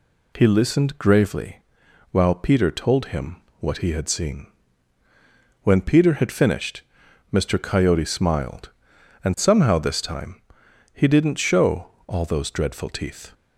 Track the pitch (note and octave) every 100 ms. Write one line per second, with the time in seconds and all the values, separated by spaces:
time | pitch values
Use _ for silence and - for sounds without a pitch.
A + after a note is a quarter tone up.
0 | _ _ _ - A#2 G#2 A#2 - C#3 -
1 | G2+ G#2 G2+ C#2 G#1+ - _ _ _ _
2 | _ F#2 F2+ F2 - C3+ F2 - - C3
3 | - D#2+ C#2 F2 _ _ E2 - F2+ D#2
4 | D2 - D#2+ C#2 C#2+ _ _ _ _ _
5 | _ _ _ _ _ _ - F#2+ - D3+
6 | F3 D3+ B2+ - B2+ C#2+ - - _ _
7 | _ _ _ G2+ - F#2+ - G2 F#2 E2
8 | D2+ - F2+ D2+ B1+ - - _ _ _
9 | _ _ F#2+ F#2 - A3 C3+ E2+ D2+ -
10 | - C#2+ - - _ _ _ _ _ -
11 | C#3+ D3 D#3 C3+ - F3+ B2+ D#2+ - _
12 | - F2 E2 D#2 C#2 - D2+ - - -
13 | - - - _ _